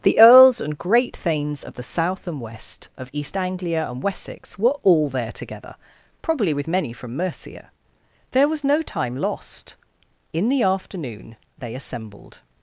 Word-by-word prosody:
The - - +3
earls 255 +2 +10
and 150 0 -5
great 235 - +1
thanes 150 -4 -1
of - - -5
the 125 - -8
South 175 +9 +2
and 160 -5 -5
West, 115 -2 -2
of 130 -1 -10
East 145 +4 -3
Anglia 180 -4 -2
and 125 +1 -8
Wessex, 200 +3 -4
were 240 +8 +2
all 160 -6 +4
there 120 -4 -4
together, - - -9 0.5
probably 235 - 0
with 145 +2 -4
many 180 -9 -1
from 125 +1 -9
Mercia. 180 0 -6 0.6
There 270 +2 +4
was 305 -1 -2
no 290 +3 +2
time 125 - -4
lost. - - -5 0.6
In 175 +9 -1
the 265 -3 +1
afternoon 170 - -4 0.2
they 120 -5 -8
assembled. 110 -5 -5
165 Hz, 160 wpm, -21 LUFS, 130-205 Hz, 0.6 s, earls